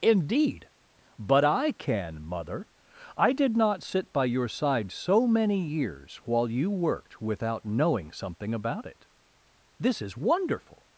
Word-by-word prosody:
"Indeed, 225 - +3 0.5
but 135 +7 +4
I 270 - +3
can, 85 - -4
mother! 85 0 -7 0.5
I - - +6
did 265 -4 +2
not 210 -3 +3
sit 190 -1 -3
by 135 -3 +3
your 125 0 0
side 120 -7 -1
so 220 +7 +3
many 210 -5 +3
years 115 - -5
while 120 0 +1
you 135 - 0
worked 175 -10 -2
without 110 +1 -3
knowing 110 - 0
something 100 +4 -6
about 115 - -4
it. - - -17 0.7
This 250 -2 +1
is 100 +1 -8
wonderful! 345 - -1
135 Hz, 140 wpm, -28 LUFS, -, 0.7 s, I